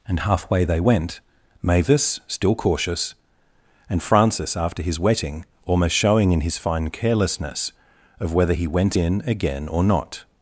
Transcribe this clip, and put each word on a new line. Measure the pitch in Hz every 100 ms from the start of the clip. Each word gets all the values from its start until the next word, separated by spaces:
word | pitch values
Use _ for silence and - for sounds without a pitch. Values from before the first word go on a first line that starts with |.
| -
And | 87
halfway | 104 98 - 95
they | 85 82
went, | 98 107 82 - _ _ _ _
Mavis | 92 87 87 143 - - -
still | - 95
cautious, | 113 98 78 - 85 - - _ _ _ _ _ _ -
and | 87
Francis, | - 107 110 - - -
after | 85 -
his | 82 82
wetting, | 98 113 76 76 - _
almost | - 90 85
showing | - 104 110 98
in | 85
his | 78 -
fine | - 82 80
carelessness | - 117 110 95 - 76 - - _ _ _ _ _
of | 82
whether | 85 87
he | 80 85
went | 85 98
in | 95 85 98 -
again | 107 - 69 76
or | 82
not. | 95 90 - - - _